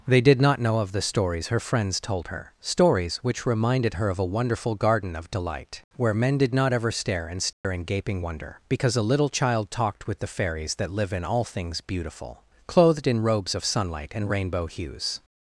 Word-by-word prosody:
They 130 0 +7
did 140 0 +8
not 140 -2 +5
know 115 -2 +2
of 100 -3 -3
the 100 - -1
stories 85 -4 -1
her 115 - +1
friends 100 -9 0
told - - -5
her, - - -10
stories 120 - +3
which 125 -1 -3
reminded 115 -3 +1
her 105 +4 0
of 95 - -3
a 100 - 0
wonderful 115 +4 -1
garden 105 -4 +1
of 85 +3 -11
delight 85 -8 -7
where 115 -4 +1
men 130 +5 +2
did 135 -2 +3
not 135 -1 +3
ever 115 -1 +1
stare 85 -6 -2
and 90 +2 -8
stare 95 +1 -2
in 90 -1 -5
gaping 100 +1 -4
wonder 80 -4 -9
because 130 -2 +1
a 120 - +2
little 145 +6 +3
child 120 -7 0
talked - - -3
with - - -5
the - - -4
fairies 80 -1 -3
that - - -4
live 105 -2 -2
in 90 -2 -3
all 120 +5 0
things 85 -5 -6
beautiful, 85 -5 -9 0.2
clothed 165 -5 +6
in 115 -3 +2
robes 105 -4 +1
of 95 - -5
sunlight 80 -9 -1
and 105 -2 -4
rainbow 95 -4 -2
hues. - - -5
105 Hz, 210 wpm, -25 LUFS, 90-120 Hz, 0.2 s, did